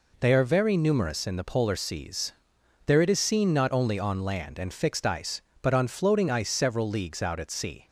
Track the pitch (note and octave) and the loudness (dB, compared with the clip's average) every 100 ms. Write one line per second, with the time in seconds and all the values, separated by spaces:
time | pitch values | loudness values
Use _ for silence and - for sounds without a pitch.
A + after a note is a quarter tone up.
0 | _ _ B2 C3 B2+ E3+ A3 F#3 D#3 C#3 | _ _ 4 4 4 2 2 2 2 2
1 | E2 D2 - F2+ - C3 A2+ F#2 - E2 | 0 -2 -4 -4 -2 0 0 -2 -4 -8
2 | C#2 F2+ - _ _ _ _ _ - D3 | -8 -8 -8 _ _ _ _ _ 2 4
3 | F3 G3 - G#3+ G3+ D3+ C3 C3 B2 G2+ | 4 2 0 2 2 2 2 2 0 0
4 | G2+ F#2+ F#2+ G2 D#2 - F#2 - D#3+ - | 0 -2 -2 -4 -6 -8 -8 -2 -2 0
5 | A2+ E2+ - - _ _ - B2+ B2 - | -2 -2 -6 -10 _ _ 0 2 0 0
6 | F#3+ G#3 F3+ A#2+ G2+ - C3 A2+ A2 G#2+ | 2 2 2 0 -2 0 0 0 -2 -2
7 | F2 - F#2+ E2+ D#2+ - F#2 G#1+ _ | -4 -4 -4 -4 -8 -8 -8 -10 _